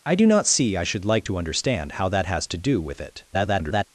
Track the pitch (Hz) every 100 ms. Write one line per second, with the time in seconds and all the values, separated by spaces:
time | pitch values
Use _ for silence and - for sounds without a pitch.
0 | 143 180 220 214 - - 123 92 87 104
1 | 101 110 - 92 82 80 139 110 73 -
2 | 95 95 92 82 - 85 107 117 78 69
3 | 73 - - 98 101 98 85 101 98